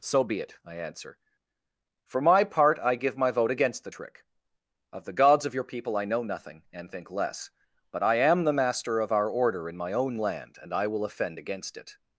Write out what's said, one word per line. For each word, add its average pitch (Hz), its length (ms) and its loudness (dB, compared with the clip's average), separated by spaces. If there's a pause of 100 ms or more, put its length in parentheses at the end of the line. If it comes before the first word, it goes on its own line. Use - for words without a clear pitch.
"So 135 220 2
be 101 180 -2
it," - 240 -12
I 85 100 -14
answer. 78 440 -10 (840)
"For - 160 -4
my 175 240 6
part 156 360 4
I 123 160 2
give 120 220 -2
my 131 140 2
vote 117 200 2
against 127 320 0
the 95 80 -10
trick. - 360 -16 (680)
Of 95 140 -12
the 98 80 -10
gods 143 320 6
of 123 80 -6
your 127 120 -4
people 117 320 -6
I 101 80 -2
know 113 180 0
nothing 85 400 -8 (100)
and 90 180 -12
think 90 220 -12
less, 92 400 -6 (400)
but 87 120 -4
I 110 140 4
am 160 280 4
the 151 80 2
Master 123 480 -2
of 107 100 -2
our 107 180 2
Order 101 400 0
in 85 80 -10
my 87 160 -6
own 123 240 -2
land, 87 460 -4
and 85 100 -10
I 98 140 0
will 107 180 -2
offend 87 360 -6
against 95 380 -10
it. - 200 -18 (220)